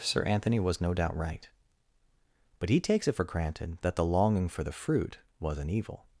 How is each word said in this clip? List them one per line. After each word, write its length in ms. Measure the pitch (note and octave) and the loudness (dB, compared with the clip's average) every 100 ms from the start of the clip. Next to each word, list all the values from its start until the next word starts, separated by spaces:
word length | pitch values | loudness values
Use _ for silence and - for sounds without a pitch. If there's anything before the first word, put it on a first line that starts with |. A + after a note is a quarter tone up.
Sir 220 | - - | 0 0
Anthony 360 | - G#2 A#2 A#2 | 2 2 2 2
was 220 | F2+ E2+ | 2 0
no 120 | F2 | 0
doubt 220 | F2+ E2 | 0 0
right. 320 | D#2+ D#2+ D#2 - _ _ _ _ _ _ _ _ _ _ _ | -2 -6 -6 -14 _ _ _ _ _ _ _ _ _ _ _
But 100 | F2+ | 2
he 100 | D3 | 2
takes 280 | - G#3+ - | 4 2 2
it 80 | |
for 80 | C3 | 0
granted 540 | F2 F2 D#2 - E2 E2 | -2 -2 -2 -4 -8 -2
that 140 | F2+ | -2
the 100 | F2 | 0
longing 440 | E2 F2 G#2+ G2+ F2 | 2 4 4 2 0
for 140 | - | -2
the 80 | D2 | -6
fruit 480 | - - D3 - - _ _ | -6 0 0 0 -8 _ _
was 180 | D#2+ D2 | -4 -2
an 120 | D2 | -2
evil. 360 | G#2+ - - - _ | -2 -4 -12 -18 _